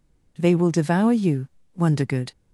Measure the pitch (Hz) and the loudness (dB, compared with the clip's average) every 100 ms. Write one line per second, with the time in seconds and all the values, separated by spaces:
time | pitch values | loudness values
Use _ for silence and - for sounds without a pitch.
0 | _ _ _ - 175 170 175 165 156 175 | _ _ _ -2 0 2 2 0 0 0
1 | 220 240 190 139 135 _ _ - 170 143 | 2 0 0 -2 -6 _ _ -2 0 0
2 | 135 131 127 _ _ | -2 -4 -6 _ _